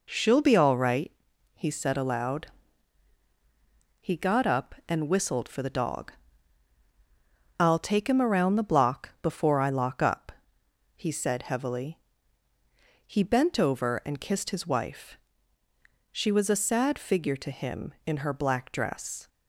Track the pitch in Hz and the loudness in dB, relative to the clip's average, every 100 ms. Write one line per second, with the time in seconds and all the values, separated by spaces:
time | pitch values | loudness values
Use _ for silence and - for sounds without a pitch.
0 | - - - 269 285 208 143 123 127 127 | -8 -2 4 6 8 8 6 4 2 0
1 | - _ _ _ _ _ 151 - 139 135 | -4 _ _ _ _ _ -6 -2 -2 0
2 | 131 120 120 147 - - _ _ _ _ | -2 -2 -2 -6 -10 -20 _ _ _ _
3 | _ _ _ _ _ _ _ _ _ _ | _ _ _ _ _ _ _ _ _ _
4 | - 170 190 226 233 127 - - - 165 | -6 -2 0 0 2 0 -2 -20 -4 -2
5 | 151 190 - 127 - - 131 131 123 - | 0 0 0 -4 -4 -8 -4 -2 -4 -6
6 | - - _ _ _ _ _ _ _ _ | -12 -20 _ _ _ _ _ _ _ _
7 | _ _ _ _ _ - 170 165 - 208 | _ _ _ _ _ 2 2 2 0 -2
8 | 208 262 247 190 185 208 214 151 123 131 | 2 2 4 2 2 2 2 4 4 0
9 | - _ 165 - 156 143 139 135 127 - | -14 _ -4 0 2 2 2 0 -2 0
10 | 143 - - - _ _ _ _ _ _ | 0 0 -10 -20 _ _ _ _ _ _
11 | 165 139 151 123 - 127 127 123 139 - | -8 -4 -4 -4 -4 -6 -4 -6 -8 -14
12 | _ _ _ _ _ _ _ _ _ _ | _ _ _ _ _ _ _ _ _ _
13 | _ 214 190 240 339 - 151 131 123 120 | _ -2 2 2 2 2 0 0 -2 -4
14 | - 143 - 196 - 185 170 123 - - | -6 -10 -6 -6 -4 -8 -4 -4 -4 -12
15 | - - _ _ _ _ _ _ _ _ | -20 -20 _ _ _ _ _ _ _ _
16 | _ - 214 208 202 202 - 233 269 285 | _ -4 0 0 2 0 0 0 0 -2
17 | - 185 147 139 - 135 127 87 - - | -2 -2 0 -6 -8 -8 -8 -6 -10 -10
18 | - 151 147 143 139 127 - - 110 - | -6 -4 -4 -2 -2 -2 -4 -6 -6 -6
19 | - - - _ | -12 -14 -16 _